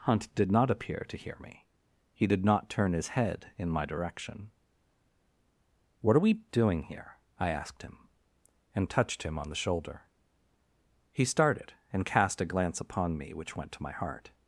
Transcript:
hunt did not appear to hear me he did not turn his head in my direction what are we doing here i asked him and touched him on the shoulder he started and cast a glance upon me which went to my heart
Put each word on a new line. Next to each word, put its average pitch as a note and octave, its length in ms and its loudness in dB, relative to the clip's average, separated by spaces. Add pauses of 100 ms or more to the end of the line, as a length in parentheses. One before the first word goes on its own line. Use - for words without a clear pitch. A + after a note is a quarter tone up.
hunt - 280 0
did F#2+ 180 2
not A#2+ 200 4
appear - 380 -4
to - 80 -10
hear - 220 -12
me - 280 -20 (440)
he - 140 0
did G2 180 2
not G#2 260 4
turn G2 240 2
his E2 160 -2
head G2 480 -4
in F2 120 -4
my D#2 160 0
direction E2+ 640 -8 (1500)
what A2 160 4
are D#3 60 8
we A3 320 2
doing G2+ 300 4
here - 360 -16 (180)
i F#2 120 0
asked - 340 -6
him - 260 -18 (640)
and F#2+ 160 0
touched - 340 0
him D#2 140 -4
on D2 120 -6
the D2+ 80 -8
shoulder D2+ 500 -4 (1040)
he C3+ 140 2
started - 480 2 (180)
and F#2+ 140 -2
cast G2+ 360 2
a F#2 40 2
glance F2+ 340 0
upon E2+ 380 -2
me C#2+ 160 -10
which D#2 240 -10
went - 160 -10
to - 100 -12
my C#2 80 -8
heart - 400 -8 (160)